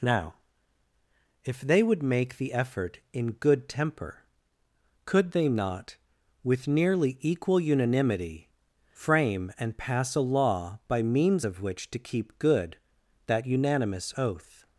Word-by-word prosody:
Now, 115 -11 +1 1.1
if 130 0 -6
they 165 +10 +6
would 220 -9 +2
make 125 -1 0
the 130 -1 -5
effort 120 -8 -3
in 120 -3 -3
good 140 +3 +3
temper, 150 +1 -5 0.9
could 190 -3 +3
they 170 -3 +2
not, 95 -8 -3 0.5
with 125 +1 0
nearly 155 -3 +2
equal 175 +4 +1
unanimity, 120 - +1 0.4
frame 110 -13 +1
and 115 -1 -5
pass 130 +1 -2
a - - +3
law 115 -8 0
by 120 -2 +1
means 150 - +3
of 95 -3 -5
which 95 -2 -6
to 120 - -6
keep 110 -2 -6
good 90 - +2 0.5
that 115 0 0
unanimous 130 -8 0
oath? 115 -11 -5
130 Hz, 130 wpm, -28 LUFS, 110-145 Hz, 1.1 s, they